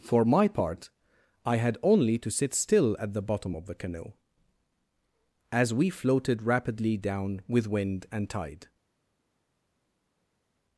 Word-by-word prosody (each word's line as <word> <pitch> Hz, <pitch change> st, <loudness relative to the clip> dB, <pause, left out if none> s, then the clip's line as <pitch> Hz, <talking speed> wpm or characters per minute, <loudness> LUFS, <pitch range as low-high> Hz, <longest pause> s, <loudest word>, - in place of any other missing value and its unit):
For 120 Hz, -1 st, +3 dB
my 200 Hz, -, +6 dB
part, 205 Hz, -, -4 dB, 0.6 s
I 120 Hz, 0 st, +2 dB
had 115 Hz, -1 st, 0 dB
only 175 Hz, -, +5 dB
to 110 Hz, -, -6 dB
sit 140 Hz, +4 st, 0 dB
still 130 Hz, -, +4 dB
at 105 Hz, -2 st, -6 dB
the 105 Hz, -, -3 dB
bottom 100 Hz, -3 st, -4 dB
of 80 Hz, +1 st, -11 dB
the -, -, -11 dB
canoe, 85 Hz, -4 st, -10 dB, 1.4 s
as 120 Hz, 0 st, +2 dB
we 155 Hz, +11 st, +3 dB
floated 130 Hz, -7 st, 0 dB
rapidly 115 Hz, -1 st, 0 dB
down 100 Hz, -1 st, -5 dB
with 120 Hz, -2 st, +1 dB
wind 100 Hz, -3 st, -3 dB
and 105 Hz, -2 st, -5 dB
tide. 85 Hz, -9 st, -9 dB
110 Hz, 135 wpm, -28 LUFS, 100-120 Hz, 1.4 s, my